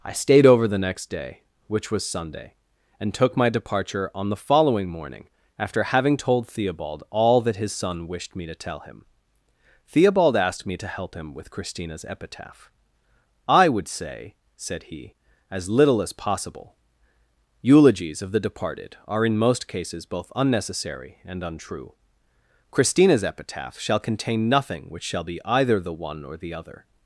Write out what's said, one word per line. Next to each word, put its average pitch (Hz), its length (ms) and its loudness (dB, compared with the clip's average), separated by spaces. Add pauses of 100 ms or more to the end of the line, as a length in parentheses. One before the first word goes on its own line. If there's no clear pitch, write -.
I 95 100 -10
stayed 139 340 8
over 117 200 8
the 101 120 -2
next 92 300 -4
day 71 320 -10 (260)
which 107 240 -4
was 104 140 -2
Sunday, - 460 -10 (480)
and 113 140 -4
took - 240 2
my 123 100 4
departure 101 640 -4
on 101 160 -4
the 104 120 -4
following 135 480 2
morning 78 380 -12 (300)
after 107 260 -2
having 135 340 2
told 123 320 0
Theobald 82 600 -6
all 117 300 4
that 113 160 0
his 104 160 -6
son 87 380 -6
wished 87 260 -10
me 87 100 -8
to 80 100 -12
tell 78 260 -10
him. 53 240 -20 (800)
Theobald 180 480 4
asked 92 300 0
me 95 100 -4
to 95 120 -10
help - 280 -12
him 80 180 -12
with 67 160 -16
Christina's 82 540 -10
epitaph. - 680 -16 (800)
"I 165 220 6
would 104 180 -2
say," 65 480 -12 (220)
said - 260 -10
he, 71 300 -16 (360)
"as 92 200 -8
little 123 320 4
as 85 100 -6
possible; - 640 -8 (840)
eulogies 110 600 6
of 95 120 -8
the 107 80 2
departed 92 560 -8 (100)
are 110 180 0
in 113 120 2
most 117 320 2
cases 87 360 -8
both 90 300 -8
unnecessary 101 880 -2
and 92 180 -10
untrue. 80 520 -10 (760)
Christina's 147 540 4
epitaph - 560 -10
shall 107 200 -2
contain 113 500 -2
nothing 123 400 0
which 82 140 -14
shall 87 200 -6
be 85 220 -10
either 120 340 2
the 87 140 -8
one 78 320 -10
or 67 100 -12
the 82 180 -12
other. 82 320 -14 (200)